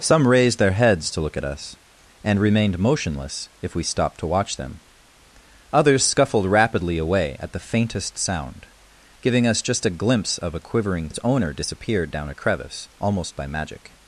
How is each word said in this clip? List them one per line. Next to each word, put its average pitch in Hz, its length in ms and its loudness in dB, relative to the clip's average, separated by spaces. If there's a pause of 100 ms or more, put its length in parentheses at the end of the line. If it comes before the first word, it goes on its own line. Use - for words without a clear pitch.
Some 160 260 4
raised 123 300 4
their 98 140 4
heads 98 400 2
to 87 100 -4
look 76 160 -4
at 69 80 -6
us, - 320 -10 (460)
and 104 160 2
remained 104 400 4
motionless 90 720 -2 (100)
if 92 140 -8
we 85 80 -2
stopped - 380 -2
to 87 60 -4
watch 92 300 -2
them, 69 220 -12 (920)
others 143 320 4
scuffled 113 460 2
rapidly 95 480 2
away 80 420 0
at - 140 -10
the - 140 -10
faintest 113 500 -2
sound, 76 480 -6 (560)
giving 120 240 2
us 113 160 0
just - 240 -4
a 107 60 2
glimpse 98 480 -2
of 82 160 -6
a 82 40 -6
quivering 90 520 -2
its - 160 -10
owner 117 300 0
disappeared 78 580 -4
down 73 180 -8
a 71 60 -10
crevice 73 540 -4 (120)
almost 98 340 -4
by 69 120 -8
magic. - 480 -10 (120)